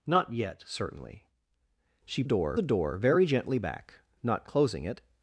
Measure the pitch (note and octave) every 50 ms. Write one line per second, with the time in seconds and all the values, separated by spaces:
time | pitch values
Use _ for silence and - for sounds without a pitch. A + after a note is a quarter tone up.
0 | _ D3 E3 F#3 - - A#2 A#2 G#2+ F#2 - _ - - - - G#2+ D#2 - C#2
1 | B1+ A1+ - - _ _ _ _ _ _ _ _ _ _ _ _ _ _ _ _
2 | _ - - - B2+ C3+ A#2+ F#2+ E2 D2 C2+ A#3+ G3 C#3 A#2+ F#2 D#2+ D2 C#2 F#2+
3 | G#2+ B2+ D#3+ F3+ F#3+ D#3 C#3 A#2+ - - C3 B2 F#2+ D#2+ - - - - - -
4 | _ _ _ _ - A#2+ A2 - - - - C#3+ D3 B2 F#2 C#2+ C#2+ F2+ B2 -
5 | _ _ _ _